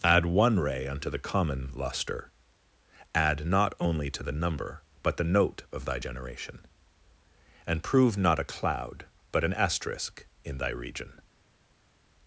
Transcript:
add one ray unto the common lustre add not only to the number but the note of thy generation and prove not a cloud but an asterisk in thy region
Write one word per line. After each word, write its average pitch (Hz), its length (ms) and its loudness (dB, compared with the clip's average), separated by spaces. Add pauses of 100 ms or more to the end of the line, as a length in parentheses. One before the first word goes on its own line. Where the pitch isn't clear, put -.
add 85 220 6
one 98 340 6
ray 67 280 -2
unto 71 240 -6
the 71 80 -4
common 69 560 0
lustre - 560 -6 (800)
add 76 320 2
not 95 340 2
only 80 300 0
to 69 140 -8
the 71 80 -4
number 73 500 -4 (220)
but 78 140 2
the 87 60 0
note 90 480 2
of 71 140 -8
thy 65 140 -4
generation 64 680 -10 (1000)
and 82 160 -2
prove 127 340 4
not 90 220 4
a 69 60 -2
cloud - 600 -6 (260)
but 78 100 2
an 82 100 0
asterisk - 760 -4 (180)
in 69 140 -8
thy 64 100 -4
region 60 520 -10 (1040)